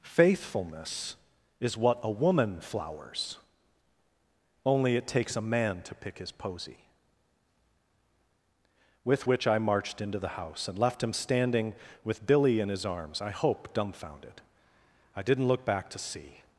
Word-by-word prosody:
"Faithfulness 90 Hz, -, +2 dB, 0.4 s
is 120 Hz, -2 st, -1 dB
what 120 Hz, +1 st, +4 dB
a 110 Hz, -, -2 dB
woman 120 Hz, -, +3 dB
flowers, -, -, -6 dB, 1.3 s
only 130 Hz, -2 st, +4 dB
it 125 Hz, +1 st, -1 dB
takes 120 Hz, -2 st, 0 dB
a 115 Hz, -, -1 dB
man 110 Hz, -4 st, 0 dB
to -, -, -13 dB
pick -, -, -11 dB
his -, -, -9 dB
posy." 90 Hz, -3 st, -10 dB, 2.2 s
With 135 Hz, 0 st, +2 dB
which 125 Hz, -1 st, +3 dB
I 110 Hz, 0 st, +6 dB
marched 105 Hz, -1 st, 0 dB
into 105 Hz, 0 st, -4 dB
the 95 Hz, -1 st, -4 dB
house -, -, -6 dB
and 100 Hz, -1 st, -7 dB
left 125 Hz, +2 st, +2 dB
him 115 Hz, -3 st, -1 dB
standing 120 Hz, -4 st, +1 dB, 0.3 s
with 110 Hz, -1 st, -4 dB
Billy 140 Hz, -4 st, +6 dB
in 100 Hz, -, -1 dB
his 100 Hz, -2 st, -3 dB
arms, 80 Hz, -4 st, -5 dB
I -, -, -4 dB
hope -, -, -1 dB
dumbfounded. 100 Hz, -5 st, -6 dB, 0.7 s
I -, -, -5 dB
didn't 130 Hz, 0 st, +3 dB
look 130 Hz, 0 st, +3 dB
back 95 Hz, -5 st, -1 dB
to -, -, -11 dB
see. -, -, -9 dB
110 Hz, 145 wpm, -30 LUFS, 100-125 Hz, 2.2 s, I